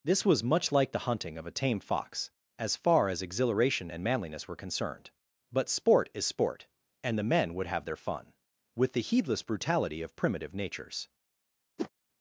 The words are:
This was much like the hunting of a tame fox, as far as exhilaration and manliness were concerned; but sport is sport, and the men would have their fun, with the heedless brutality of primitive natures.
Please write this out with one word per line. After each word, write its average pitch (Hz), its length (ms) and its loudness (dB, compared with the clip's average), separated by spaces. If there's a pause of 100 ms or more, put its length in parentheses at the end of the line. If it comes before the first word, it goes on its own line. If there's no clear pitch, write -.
This 180 220 2
was 143 180 6
much 147 280 2
like 139 220 4
the - 120 -4
hunting 98 320 -2
of 82 80 -10
a 85 60 -8
tame 123 280 0
fox, - 520 -4 (260)
as 113 200 -4
far 147 320 4
as 90 120 -4
exhilaration 104 680 0
and 85 100 -6
manliness 92 460 -4
were 85 80 -8
concerned; 90 560 -6 (400)
but 127 160 0
sport - 460 4
is 104 120 -4
sport, - 440 -2 (340)
and 117 160 0
the 104 100 0
men 123 240 2
would 90 140 -4
have 87 160 -2
their 78 140 -6
fun, - 360 -6 (440)
with 123 160 2
the 123 80 2
heedless 156 420 0
brutality 101 580 -2
of 80 140 -8
primitive 82 400 -2
natures. - 540 -8 (1120)